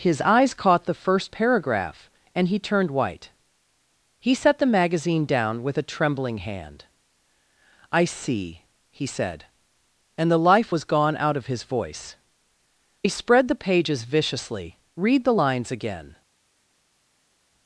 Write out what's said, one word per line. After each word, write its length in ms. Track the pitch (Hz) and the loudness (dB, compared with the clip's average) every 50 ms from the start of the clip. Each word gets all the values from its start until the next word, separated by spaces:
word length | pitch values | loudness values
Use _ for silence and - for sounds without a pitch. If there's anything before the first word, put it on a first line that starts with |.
His 180 | - 185 160 127 | 2 0 0 2
eyes 360 | - 175 214 240 269 254 - | 2 4 4 4 4 2 0
caught 300 | - - 196 175 170 - | 0 2 4 4 4 2
the 100 | 185 165 | -4 -6
first 360 | - - 190 185 196 - - | -2 0 0 0 0 -2 -6
paragraph 800 | - - 220 240 254 208 160 135 113 98 90 78 - - - _ _ _ _ _ _ | -4 -2 0 2 2 0 0 0 0 0 -2 -4 -8 -14 -20 _ _ _ _ _ _
and 140 | 180 185 | -2 0
he 100 | 170 202 | 0 0
turned 320 | 208 - - 214 202 190 156 | -2 -2 0 0 0 0 0
white. 420 | 135 135 120 95 85 - - - _ _ _ _ _ _ _ _ _ _ _ _ _ _ _ _ _ | 0 -2 -2 -2 -4 -10 -18 -20 _ _ _ _ _ _ _ _ _ _ _ _ _ _ _ _ _
He 160 | _ - 240 262 | _ 0 0 0
set 260 | - - 294 285 - | 4 4 2 2 4
the 140 | 285 262 226 | 2 2 4
magazine 520 | 190 175 170 175 165 - 175 165 160 151 | 2 2 2 0 -2 0 0 0 0 2
down 360 | 131 147 123 113 107 113 120 | 2 0 0 0 0 -2 -2
with 160 | 117 139 135 | -4 -4 -4
a 140 | 156 139 - | -4 -6 -6
trembling 460 | - - 165 147 147 131 135 123 113 | -4 0 0 0 0 -2 -4 -4 -6
hand. 480 | 104 90 110 101 95 80 76 73 73 - _ _ _ _ _ _ _ _ _ _ _ _ _ _ _ _ _ _ _ - _ | -6 -8 -8 -10 -10 -12 -14 -18 -20 -20 _ _ _ _ _ _ _ _ _ _ _ _ _ _ _ _ _ _ _ -10 _
"I 140 | - 170 175 | 0 2 2
see," 580 | 165 - - - - 127 101 95 82 82 - _ _ _ _ _ _ | 0 -2 -8 -4 -4 -4 -4 -4 -8 -12 -16 _ _ _ _ _ _
he 160 | _ - 143 | _ -10 -10
said, 400 | 127 - - 113 92 82 73 - _ _ _ _ _ _ _ _ _ _ _ _ _ _ | -8 -4 -4 -4 -4 -4 -10 -16 _ _ _ _ _ _ _ _ _ _ _ _ _ _
and 140 | - 165 170 | -2 2 2
the 80 | 170 165 | 2 4
life 340 | 165 175 190 220 226 - | 6 6 6 4 4 0
was 140 | 180 156 - | -4 -4 -2
gone 320 | - 165 151 151 151 156 | 0 0 2 2 0 0
out 220 | - 143 151 147 139 | 0 -2 -2 -2 -2
of 80 | 117 | -4
his 160 | - 131 110 | -6 -8 -8
voice. 540 | - _ 131 120 95 78 73 - - - - _ _ _ _ _ _ _ _ _ _ _ _ _ _ _ _ _ | -6 _ -4 -4 -4 -6 -10 -14 -16 -18 -20 _ _ _ _ _ _ _ _ _ _ _ _ _ _ _ _ _
He 60 | - 202 | -4 -4
spread 400 | - - - - 240 254 269 240 | -4 -4 2 4 4 4 4 2
the 140 | 294 - | -4 -4
pages 420 | - 196 185 175 160 160 151 120 113 | 0 2 2 2 2 0 -4 -4 -4
viciously, 760 | 120 139 156 151 - - 127 - - 117 101 87 82 - _ _ _ _ | 0 0 0 0 0 -6 -8 -8 -8 -10 -10 -10 -12 -16 _ _ _ _
read 280 | 165 185 226 262 277 240 | -2 0 2 2 2 2
the 160 | 262 233 202 | 2 2 2
lines 320 | 147 135 131 127 117 - | 2 2 0 -2 -4 -6
again. 460 | 135 104 117 110 98 82 78 69 76 _ _ _ _ _ _ _ _ _ _ _ _ _ _ _ _ _ _ _ _ _ _ _ _ _ _ _ _ _ _ | -8 -6 -6 -8 -8 -8 -12 -18 -20 _ _ _ _ _ _ _ _ _ _ _ _ _ _ _ _ _ _ _ _ _ _ _ _ _ _ _ _ _ _